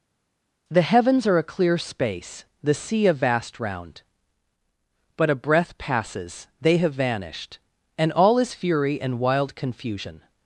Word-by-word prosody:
The 180 +3 +5
heavens 245 - +4
are 190 -4 +4
a 165 - +2
clear 170 +1 0
space, 105 - -6 0.2
the 150 +1 +2
sea 215 +8 0
a 180 - +5
vast 120 -5 -2
round; 90 -8 -9 1.1
but 160 -1 +1
a 145 - +3
breath 155 +7 +1
passes, 110 -8 -6
they 165 +1 +4
have 170 -3 0
vanished, 115 - -5 0.4
and 160 0 +1
all 190 +9 +5
is 250 -2 0
fury 145 -5 -1
and 130 -2 -5
wild 135 +2 0
confusion. 110 - -8
145 Hz, 145 wpm, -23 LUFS, 120-170 Hz, 1.1 s, The